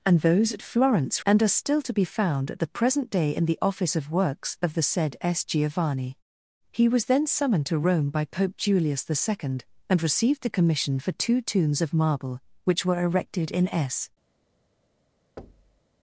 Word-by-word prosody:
And 175 -4 +5
those 185 +8 +4
at 210 -1 -9
Florence 235 - +1
and 210 +2 +5
are 215 - +4
still 295 +7 +2
to 250 - -5
be 200 -4 +1
found 160 - -2
at - - -9
the 165 -3 -2
present 255 +1 0
day 160 -8 0
in 170 - 0
the 165 0 -1
Office 190 -4 0
of 150 -2 -4
Works 170 -4 -2
of 170 -3 -1
the 165 - -1
said 155 -1 +1
S. 175 -1 -1
Giovanni. 150 -4 -2 0.5
He 235 0 +3
was 240 -1 +1
then 270 +4 +2
summoned 245 - +2
to 160 - -1
Rome 155 -3 +1
by 155 +1 -2
Pope 185 +5 -3
Julius 165 -9 +1
the 155 - -4
Second, 140 - -2 0.2
and 180 -3 +3
received 235 - +2
the 240 - -1
commission 160 -6 +1
for 160 +8 -4
two 240 +6 0
tombs 165 -9 0
of 165 -1 -2
marble, 140 -5 -1 0.2
which 180 -1 +1
were 180 -1 0
erected 175 -1 -2
in 180 +1 +1
S. 145 -8 -2
175 Hz, 180 wpm, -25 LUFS, 150-210 Hz, 0.5 s, And